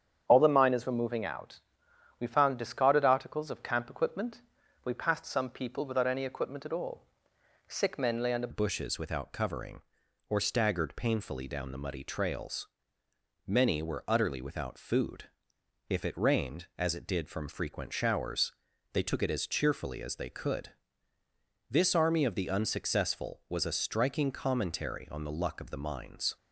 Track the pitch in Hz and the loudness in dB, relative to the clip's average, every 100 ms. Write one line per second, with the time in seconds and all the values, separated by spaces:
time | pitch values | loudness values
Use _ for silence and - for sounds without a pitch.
0 | _ _ - 127 151 139 131 123 127 120 | _ _ 6 8 10 8 6 4 0 -2
1 | 117 117 95 62 50 - _ _ _ _ | -2 -2 -4 -6 -12 -20 _ _ _ _
2 | _ _ 123 147 139 123 117 - 135 147 | _ _ 0 4 4 2 -6 4 4 6
3 | 135 131 - 151 156 120 - 120 120 123 | 6 4 2 -6 -6 -8 -2 -2 -2 -2
4 | 160 - 233 - _ _ _ _ 123 123 | -2 0 -6 -8 _ _ _ _ -6 -2
5 | 170 160 - 135 127 - 123 139 139 127 | -2 -2 -2 -2 -4 -6 -6 -4 -2 0
6 | 127 131 135 - 151 139 - 170 135 - | 0 0 -4 -4 -6 -6 -6 -6 -6 -8
7 | _ _ _ _ _ _ _ - 185 - | _ _ _ _ _ _ _ -2 -2 2
8 | 127 117 123 120 120 - 107 - 64 - | 0 2 0 -2 -4 0 0 0 -4 -4
9 | 80 76 - - 107 64 50 52 _ _ | -2 -4 -4 -4 -2 -2 -8 -12 _ _
10 | _ _ _ 104 - 120 107 87 76 - | _ _ _ 0 2 2 2 2 -2 0
11 | 117 110 - 65 67 71 67 67 71 67 | 0 0 -2 -6 -4 -6 -6 -6 -6 -6
12 | 67 - 95 65 53 - - _ _ _ | -8 -2 -2 -2 -6 -10 -12 _ _ _
13 | _ _ _ _ - 107 127 76 80 71 | _ _ _ _ 0 2 4 2 -2 -4
14 | - 113 98 67 65 80 65 - - 127 | 0 2 2 -2 -6 -6 -8 -10 -2 0
15 | 107 - - _ _ _ _ _ _ 92 | 0 -6 -16 _ _ _ _ _ _ -2
16 | 90 80 117 139 65 76 - - 87 87 | -2 0 2 2 0 -8 -14 -4 -2 -2
17 | 76 90 78 82 73 - 82 - 64 - | -2 -2 -2 -6 -8 -4 -6 -4 -8 -2
18 | 117 98 58 - - _ _ _ _ 101 | 0 0 -2 -2 -4 _ _ _ _ -2
19 | - - 90 76 - - 147 143 69 58 | 0 0 0 0 -2 2 2 2 -4 -6
20 | 60 - 64 - 143 57 - _ _ _ | -8 -6 -8 -6 -4 -4 -6 _ _ _
21 | _ _ _ _ _ _ _ 139 180 170 | _ _ _ _ _ _ _ 2 4 4
22 | 160 165 131 95 80 98 107 - - 107 | 4 4 2 2 0 0 0 -2 0 0
23 | 87 - 52 - _ 85 82 - - 110 | 2 -2 -6 -8 _ -2 0 -2 -2 0
24 | 131 - 139 - 139 127 92 - 71 53 | 0 2 0 0 0 2 0 -2 -4 -6
25 | - 76 76 78 87 - 71 69 76 67 | -8 -6 -4 0 -2 -4 -8 -4 -4 -4
26 | 52 50 - - _ | -8 -6 -6 -6 _